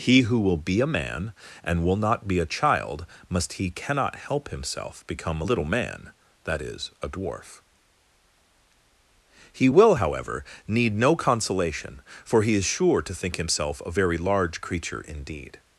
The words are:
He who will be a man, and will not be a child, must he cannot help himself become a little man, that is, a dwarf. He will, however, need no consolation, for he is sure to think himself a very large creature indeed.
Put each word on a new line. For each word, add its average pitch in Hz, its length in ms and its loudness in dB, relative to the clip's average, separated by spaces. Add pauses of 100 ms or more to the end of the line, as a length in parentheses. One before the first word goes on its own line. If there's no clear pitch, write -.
He 131 200 8
who 117 180 2
will 95 180 2
be 92 240 0
a 139 60 2
man, 85 440 -4 (320)
and 85 200 0
will 92 120 4
not 107 320 0
be 92 120 2
a 80 80 0
child, 78 580 0 (240)
must 90 240 -2
he 95 160 -2
cannot 135 460 -2
help - 340 -4
himself - 560 -10
become 80 340 -4
a 78 60 -4
little 98 220 0
man, 73 480 -4 (320)
that 80 160 -4
is, 57 320 -10 (100)
a - 60 -6
dwarf. - 540 -10 (1900)
He 131 180 4
will, 185 280 8
however, 69 500 -2 (240)
need 110 300 2
no 131 180 4
consolation, 95 880 -2 (240)
for 110 180 4
he 110 120 2
is 95 100 2
sure 160 380 2
to 92 120 -8
think 92 220 -6
himself 76 480 -4
a - 40 -6
very 87 280 0
large 90 420 0
creature - 400 -6
indeed. 71 600 -14 (180)